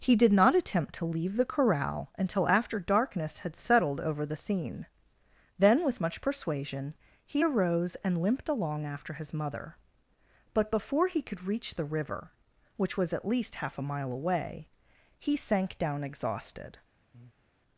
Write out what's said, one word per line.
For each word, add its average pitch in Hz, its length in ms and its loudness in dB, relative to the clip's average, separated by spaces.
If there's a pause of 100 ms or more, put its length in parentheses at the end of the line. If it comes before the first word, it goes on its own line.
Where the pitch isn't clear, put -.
He 254 140 6
did 214 180 8
not 202 220 8
attempt 185 400 0
to - 100 -4
leave 165 320 -2
the 247 80 4
corral 147 720 0
until 190 320 0
after 214 300 2
darkness 196 600 -2
had - 160 -8
settled 170 460 2
over 151 240 -2
the 147 100 -6
scene. 160 540 -4 (720)
Then 226 260 6
with 254 140 0
much 170 220 -4
persuasion 143 720 -4 (320)
he 294 180 0
arose 180 600 2
and 180 160 2
limped 214 300 0
along 151 340 -2
after 147 300 -8
his 151 180 -10
mother. 151 460 -6 (760)
But 214 180 0
before 285 380 2
he 339 140 -2
could 180 220 -10
reach 208 320 -4
the 165 80 -4
river, 151 480 -6 (440)
which 196 220 0
was 180 160 0
at - 120 -4
least 233 300 -2
half - 220 -6
a 139 100 -4
mile 139 240 -4
away, 151 560 -4 (500)
he 294 160 -2
sank 190 440 -2
down 147 260 -2
exhausted. - 760 -6 (1000)